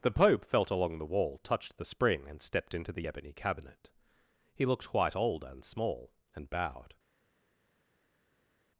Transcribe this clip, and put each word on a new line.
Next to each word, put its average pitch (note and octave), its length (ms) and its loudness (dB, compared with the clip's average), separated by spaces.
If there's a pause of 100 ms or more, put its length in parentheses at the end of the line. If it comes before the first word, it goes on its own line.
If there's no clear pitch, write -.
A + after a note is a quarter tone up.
The B2 80 2
Pope D#3+ 340 6
felt A2 260 2
along F2+ 260 2
the D#2 80 -6
wall, D#2 380 0
touched - 340 -2
the - 80 -6
spring E2 420 2
and D2 140 -12
stepped - 320 -4
into E2+ 180 -6
the E2 160 -6
ebony D2 280 -10
cabinet. D#2 580 -6 (640)
He C3+ 100 0
looked B2 220 0
quite F#2 280 2
old F#2+ 280 0
and C2 180 -14
small D#2+ 520 -6 (200)
and D2 160 -12
bowed. D#2+ 440 -6 (1900)